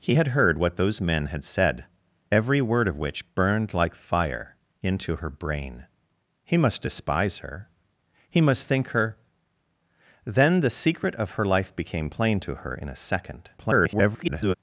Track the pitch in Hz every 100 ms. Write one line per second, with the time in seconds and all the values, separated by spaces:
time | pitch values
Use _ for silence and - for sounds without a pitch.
0 | - 151 147 127 101 76 85 - 95 104
1 | 87 80 73 76 - - 90 62 - _
2 | _ _ _ 107 113 143 117 117 104 73
3 | 73 - - - 95 107 107 87 85 -
4 | - 87 80 60 - _ _ _ 95 95
5 | - 78 80 76 78 73 67 60 - _
6 | _ _ _ _ _ 165 135 - 76 -
7 | - 73 101 - 69 78 107 _ _ _
8 | _ _ _ 175 151 127 - 135 127 117
9 | 110 - _ _ _ _ _ _ _ _
10 | _ _ - 104 147 180 139 - 160 165
11 | - - 101 - 101 95 95 - - 82
12 | 76 - 113 101 - 67 65 64 71 67
13 | - 90 - - - - - 131 80 104
14 | 104 110 170 139 104 92